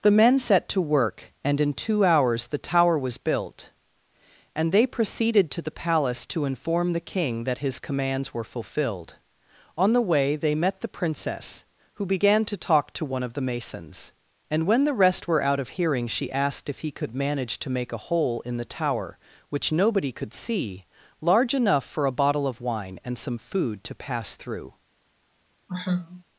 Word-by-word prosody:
The 210 - +7
men 230 +6 +7
set 220 -8 +3
to 190 - +1
work, 145 -8 0
and 145 +1 +1
in 145 -1 +2
two 210 +9 +1
hours 125 -9 +4
the 145 - -3
tower 175 -1 +4
was 130 -4 -3
built, - - -3 0.8
and 160 +1 +1
they 220 +7 +6
proceeded 225 - +2
to 170 - -3
the 155 -1 -6
palace 145 -8 0
to 155 -3 -2
inform 165 +6 0
the 170 - -1
king 140 -10 -2
that 125 0 -2
his 135 -2 -3
commands 135 -2 -2
were 115 -1 -4
fulfilled. 115 - -4 0.6
On 190 +5 +4
the 245 +1 +5
way 150 -8 +2
they 150 0 +1
met 185 +5 0
the - - -6
princess, 160 -4 -4 0.3
who 205 - -4
began 205 +3 +4
to 205 -1 -3
talk 155 -5 +2
to 160 - -3
one 130 -2 -3
of 120 - -7
the 140 - -4
masons, 120 -2 -6 0.4
and 160 +2 0
when 240 +7 +5
the 295 -2 +1
rest 185 -5 +4
were 160 -3 +3
out 140 0 +2
of 135 -1 -5
hearing 150 -9 0
she - - -2
asked 140 +2 -2
if 140 - -5
he 155 -2 -5
could 110 - -6
manage 140 -3 -2
to - - -5
make 125 -1 -2
a 115 -2 -7
hole 155 -9 0
in 120 0 -5
the 120 0 -4
tower, - - -3 0.3
which 145 +1 -1
nobody 190 - +2
could 105 - -8
see, 105 - -4 0.4
large 220 - +4
enough 205 - +3
for 150 - -3
a 135 -2 +1
bottle 145 0 +2
of 125 -3 -5
wine 110 -7 -5
and 125 -1 -5
some 120 - -4
food 115 - -3
to - - -5
pass 120 -5 -5
through. - - -9
145 Hz, 185 wpm, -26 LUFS, 125-180 Hz, 0.8 s, The